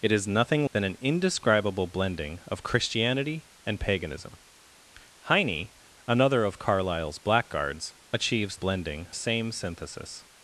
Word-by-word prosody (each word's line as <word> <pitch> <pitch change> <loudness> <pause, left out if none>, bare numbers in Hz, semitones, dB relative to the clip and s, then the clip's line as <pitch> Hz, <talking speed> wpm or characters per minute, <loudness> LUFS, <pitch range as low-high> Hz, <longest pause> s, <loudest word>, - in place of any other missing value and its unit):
It 110 - +2
is 105 -1 +3
nothing 120 +8 +3
than 105 - 0
an 95 -2 -2
indescribable 115 - +2
blending 90 -3 -4
of - - -7
Christianity 135 +7 +1 0.2
and 105 -3 -3
Paganism. 100 -3 -3 0.8
Heine, - - +2 0.4
another 125 -1 +5
of 100 -1 -3
Carlyle's 85 -6 -1
"blackguards," 70 +2 0 0.2
achieves 105 -4 0
blending 90 -4 -4
same 115 -1 -1
synthesis. 100 -7 -9
105 Hz, 115 wpm, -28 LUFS, 90-120 Hz, 0.8 s, another